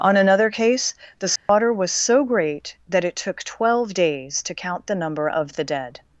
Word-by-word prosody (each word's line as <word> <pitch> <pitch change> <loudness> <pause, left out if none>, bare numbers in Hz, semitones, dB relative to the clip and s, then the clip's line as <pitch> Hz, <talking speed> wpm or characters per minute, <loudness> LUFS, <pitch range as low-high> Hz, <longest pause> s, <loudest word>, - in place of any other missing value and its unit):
On 195 +1 +5
another 195 +3 +5
case 230 +4 +1 0.2
the 195 - -4
slaughter 210 +5 +3
was 185 -6 -1
so 260 +4 +4
great 155 - -2
that 185 0 +2
it 175 -1 -3
took 190 - -6
twelve 230 -2 0
days 145 -6 -1
to 180 - -7
count 180 -1 -7
the 205 - -2
number 155 -3 -3
of 155 -2 -4
the 155 - -1
dead. 135 -4 -6
190 Hz, 195 wpm, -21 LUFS, 155-220 Hz, 0.2 s, On